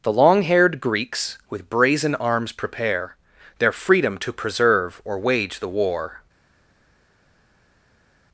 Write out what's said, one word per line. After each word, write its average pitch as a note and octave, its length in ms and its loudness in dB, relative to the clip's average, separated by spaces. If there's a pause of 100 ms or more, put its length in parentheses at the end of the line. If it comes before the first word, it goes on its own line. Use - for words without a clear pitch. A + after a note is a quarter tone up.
The A2+ 80 0
long D#3 300 6
haired F3 400 2
Greeks - 560 -4 (140)
with F#2+ 180 -10
brazen C#3+ 460 2
arms A#2 360 -2
prepare F#2+ 640 -6 (440)
Their A#2 120 4
freedom C#3 480 0
to - 140 -8
preserve G#2 720 0
or G2+ 140 -6
wage A2 400 -2
the G#2 80 -6
war. F2+ 560 -4 (2000)